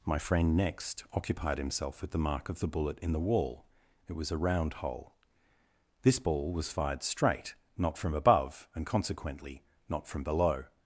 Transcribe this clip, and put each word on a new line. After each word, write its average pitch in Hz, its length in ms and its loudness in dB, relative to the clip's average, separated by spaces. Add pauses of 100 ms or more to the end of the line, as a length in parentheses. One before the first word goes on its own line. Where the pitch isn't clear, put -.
My 76 140 0
friend 82 400 4
next - 460 -2 (100)
occupied 80 440 -2
himself 71 440 -4
with 76 100 -8
the 82 60 -2
mark 76 320 -2
of 90 100 -6
the 92 80 -2
bullet 76 320 -2
in 82 120 -2
the 80 80 0
wall. 82 460 0 (420)
It 90 60 -8
was 80 180 -4
a 82 60 -2
round 82 380 2
hole. 64 380 -8 (880)
"This 131 180 6
ball 76 320 0
was 82 200 -4
fired 71 320 -2
straight, - 520 0 (220)
not 85 200 0
from 80 160 -2
above, 76 600 4
and 80 120 -4
consequently, 71 800 -4 (240)
not 76 200 -4
from 71 160 -6
below." 76 420 2 (200)